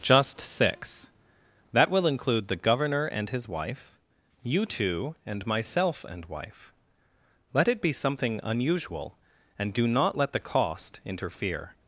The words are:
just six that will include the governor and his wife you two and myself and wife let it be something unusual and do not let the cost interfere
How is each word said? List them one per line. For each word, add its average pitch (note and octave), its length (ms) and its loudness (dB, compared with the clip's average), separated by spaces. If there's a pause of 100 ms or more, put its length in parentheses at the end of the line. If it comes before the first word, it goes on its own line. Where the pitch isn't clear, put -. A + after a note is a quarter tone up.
just - 380 6
six - 720 0 (600)
that C3 180 6
will F3+ 160 2
include A#2+ 400 0
the F#2+ 80 0
governor C#3+ 500 2
and G#2+ 240 -4
his A#2+ 180 -6
wife F2 500 -8 (460)
you D#3 220 0
two G2+ 480 -2 (120)
and G2+ 200 -6
myself A2+ 580 -2
and F2 220 -10
wife E2 480 -12 (800)
let D3 140 4
it A3 140 0
be D#3 120 0
something C3+ 500 0
unusual A2+ 760 -2 (420)
and G2+ 140 -2
do A#2 140 2
not C3 300 2
let C#3+ 160 0
the A#2+ 80 -2
cost - 680 -2
interfere F#2 720 -6 (120)